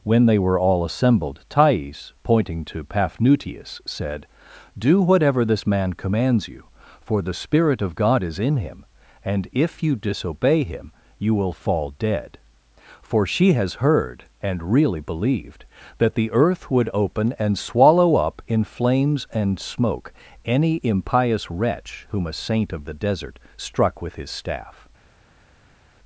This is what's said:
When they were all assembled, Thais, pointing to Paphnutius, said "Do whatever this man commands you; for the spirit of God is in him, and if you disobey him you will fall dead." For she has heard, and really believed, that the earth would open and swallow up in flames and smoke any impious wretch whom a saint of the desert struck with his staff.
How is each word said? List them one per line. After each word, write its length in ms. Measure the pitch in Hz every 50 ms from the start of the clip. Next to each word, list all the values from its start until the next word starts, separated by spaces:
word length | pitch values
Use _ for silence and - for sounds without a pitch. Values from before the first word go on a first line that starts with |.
| _
When 220 | 104 113 117 120
they 140 | 117 110 104
were 200 | 92 92 92 87
all 240 | 90 95 95 87 85
assembled, 580 | 82 - - 127 127 123 95 80 71 71 - _
Thais, 640 | _ - 147 151 151 123 87 69 69 73 - - - _ _ _
pointing 420 | - 117 113 101 - 85 82 76
to 180 | - - 80 -
Paphnutius, 960 | - - 101 98 - - - 113 127 143 139 - - - 104 - - - - -
said 400 | - - - 82 73 73 76 - _ _ _ - - - - - - _
"Do 240 | - 104 131 175 202
whatever 460 | 185 165 185 180 156 143 131 127 117
this 220 | 110 110 101 -
man 260 | 107 101 98 95 92 87
commands 540 | - - 95 101 110 123 131 123 107 -
you; 220 | - - - - _ _ - - - - - -
for 180 | - 107 104
the 140 | 87 92 87
spirit 480 | - - - - 156 170 156 135 107 107
of 100 | 90 80
God 300 | - 107 110 131 123 95
is 160 | 85 78 87
in 180 | 107 139 151
him, 260 | 127 90 67 - - - _ _ - - - - - -
and 240 | 95 101 98 92 -
if 320 | - 127 156 165 - - -
you 120 | 156 139
disobey 680 | 104 - 104 101 - - 87 76 - - 131 156 165 131
him 280 | 82 82 - - - - _ _ _ - _
you 160 | 101 107 110
will 180 | 101 98 92 82
fall 400 | - - 107 92 80 73 73 71 _
dead." 400 | 110 110 104 76 60 - - - _ _ _ _ _ _ _ _ _ - - - _
For 240 | - - 110 101
she 260 | - - - 180 196 160
has 220 | 123 101 90 -
heard, 480 | - 127 143 160 120 73 62 60 - - _ _ _
and 320 | - 98 92 87 80 87 113
really 280 | 143 160 123 90 80
believed, 640 | 73 - 85 82 98 127 135 92 - 58 - - - - _ - - - - _
that 160 | 117 113 -
the 160 | - 110 110
earth 400 | 110 117 147 175 185 - - -
would 180 | 135 127 117 107 92
open 400 | 101 104 92 _ 107 107 117 -
and 200 | - 107 104 101
swallow 580 | - - - - 117 131 147 165 180 175 170 151
up 260 | 98 76 80 - - -
in 160 | - 117 110 110
flames 640 | - - - 120 120 127 135 139 147 151 135 - _
and 280 | - 110 104 98 95 92
smoke 540 | - - - - 123 110 76 64 - - - - - - - - -
any 380 | 120 120 139 160 165 160 -
impious 720 | - 120 101 95 - - - 123 127 120 113 104 - -
wretch 560 | 85 87 113 117 - - - - - - - -
whom 160 | - 101 87
a 80 | 80 76
saint 400 | - - - 113 110 107 - 90
of 120 | 82 76
the 100 | 76 73
desert 420 | 73 104 101 101 85 - 64 - - - - -
struck 460 | - - - - - 113 90 - -
with 140 | - 85 -
his 160 | - 71 -
staff. 560 | - - - 87 78 62 - - - - - _ _ _ _ _ _ _ _ _ _ _ _ _ _ _ _ _ _ _ _ _ _ _ -